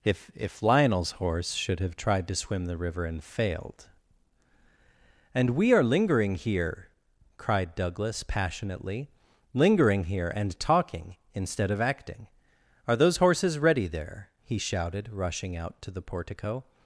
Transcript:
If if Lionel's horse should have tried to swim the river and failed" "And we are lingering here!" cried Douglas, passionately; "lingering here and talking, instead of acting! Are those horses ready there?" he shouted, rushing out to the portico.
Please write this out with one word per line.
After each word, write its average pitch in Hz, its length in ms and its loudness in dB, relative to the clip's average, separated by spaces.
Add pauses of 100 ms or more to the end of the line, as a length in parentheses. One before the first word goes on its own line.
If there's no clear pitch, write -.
If - 320 0
if - 280 -8
Lionel's 120 500 4
horse 87 400 -2
should - 260 -4
have 90 160 -2
tried 95 320 0
to 95 80 -4
swim 92 300 -4
the 87 120 -4
river 85 280 -4
and 80 180 -6
failed" - 640 -6 (1500)
"And 127 160 4
we 202 220 4
are 202 100 8
lingering 120 540 2
here!" 87 520 -2 (480)
cried 95 380 -2
Douglas, 101 480 -4
passionately; 98 840 -6 (440)
"lingering 123 520 6
here 87 240 -2
and 104 300 -4
talking, 92 540 0 (220)
instead 98 340 -2
of 101 120 0
acting! 120 440 -6 (600)
Are 120 80 4
those 165 220 4
horses 180 420 2
ready 143 260 2
there?" 80 440 -8 (140)
he 117 140 -4
shouted, 95 540 -4
rushing 92 440 -6
out 85 280 -8
to - 80 -12
the 92 100 -10
portico. 104 640 -8 (200)